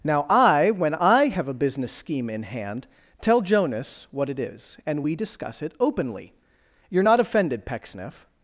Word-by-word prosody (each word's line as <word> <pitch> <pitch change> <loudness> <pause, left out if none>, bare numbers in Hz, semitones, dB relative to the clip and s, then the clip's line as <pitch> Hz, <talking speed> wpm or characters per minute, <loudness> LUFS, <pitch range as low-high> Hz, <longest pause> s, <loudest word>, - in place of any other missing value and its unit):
Now 145 -1 +1
I, 220 - +6
when 160 -7 -1
I 230 - +5
have 180 - -3
a 135 - -4
business 135 -1 -3
scheme 130 -7 -6
in 110 0 -7
hand, 110 +2 -9 0.3
tell 230 +3 +4
Jonas 195 -8 -1
what 140 +1 -4
it 140 -1 -7
is, - - -9
and 150 -1 -3
we 155 +2 -2
discuss 220 -5 -8
it 150 +1 -7
openly. 270 +5 -2 0.6
You're 185 +1 +3
not 225 +4 +6
offended, 165 - 0
Pecksniff? - - -11
155 Hz, 170 wpm, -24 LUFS, 135-215 Hz, 0.6 s, I